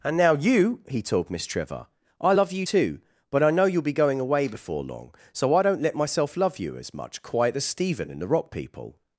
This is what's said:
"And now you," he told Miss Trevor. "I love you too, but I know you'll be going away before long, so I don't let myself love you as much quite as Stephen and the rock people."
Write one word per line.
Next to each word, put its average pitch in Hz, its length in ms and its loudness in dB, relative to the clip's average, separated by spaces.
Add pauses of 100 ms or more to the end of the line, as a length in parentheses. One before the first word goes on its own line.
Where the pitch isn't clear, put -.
"And 151 140 0
now 170 160 6
you," 202 540 2
he 123 140 -4
told 92 280 0
Miss 85 160 -6
Trevor. 71 420 -6 (320)
"I 190 140 4
love 196 200 4
you 190 140 -4
too, 143 400 0 (300)
but 139 120 2
I 151 80 6
know 185 140 4
you'll 175 180 2
be 143 100 -2
going 139 280 2
away 139 260 0
before 82 360 -6
long, 62 320 -12 (180)
so 139 220 0
I 185 80 4
don't 196 180 2
let 151 140 0
myself 147 420 -2
love 185 220 0
you 71 180 -6
as 64 160 -14
much 64 300 -12
quite 120 340 0
as 135 80 -4
Stephen 135 460 -4
and 71 100 -10
the 90 60 -4
rock 147 240 -2
people." 64 480 -12 (200)